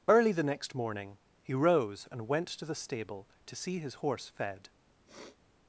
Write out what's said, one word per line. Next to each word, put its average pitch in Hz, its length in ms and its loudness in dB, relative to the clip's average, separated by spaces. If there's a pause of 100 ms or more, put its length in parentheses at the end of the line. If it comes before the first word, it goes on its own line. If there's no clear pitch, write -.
Early 226 240 8
the 165 120 2
next 143 300 -2
morning 104 440 -6 (260)
he 135 100 -6
rose 131 580 2
and 113 160 -8
went 156 200 0
to - 180 -10
the 151 100 -6
stable 104 520 -8 (180)
to - 100 -16
see 180 220 -6
his 147 180 -8
horse - 400 -4
fed. 98 360 -8 (960)